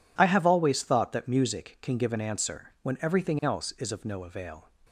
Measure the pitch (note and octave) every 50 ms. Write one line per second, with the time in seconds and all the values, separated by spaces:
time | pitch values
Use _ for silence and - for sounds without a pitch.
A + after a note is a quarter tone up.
0 | _ _ _ - F#3 F#3 F#3 G3+ D#3 F3 F3+ F3+ E3 D3 C3 - - - C3+ A#2
1 | G2 - - A#2 - - B2 C3+ C3 A2+ G#2+ F2+ - - - _ - - B2+ A2+
2 | B2 A2+ A2+ A2 A2 G#2+ G#2+ G2 - - D#2+ - - - _ _ _ C3+ C3 -
3 | - D#3+ F3+ F#3+ F3+ - D#3 D3 D3 C#3 A2 E2 - - - - C3 G#2 G#2+ F#2+
4 | - A2 G2+ F#2 F2+ E2+ E2+ G2+ F2+ E2+ D#2 D#2+ - _ _ _ _ _